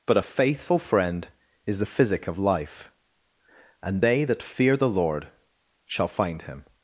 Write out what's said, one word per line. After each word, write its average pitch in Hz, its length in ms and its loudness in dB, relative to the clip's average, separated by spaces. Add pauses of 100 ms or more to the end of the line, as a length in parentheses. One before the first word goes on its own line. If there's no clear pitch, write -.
But 110 120 4
a 98 40 4
faithful 143 600 0
friend 87 480 0 (400)
is 101 120 -2
the 104 60 0
physic 104 440 0
of 85 100 -6
life, 92 540 -2 (880)
and 95 220 0
they 123 240 4
that 127 180 0
fear 131 340 2
the 135 120 2
Lord 80 400 0 (580)
shall - 220 -2
find 85 340 -4
him. 71 220 -14 (180)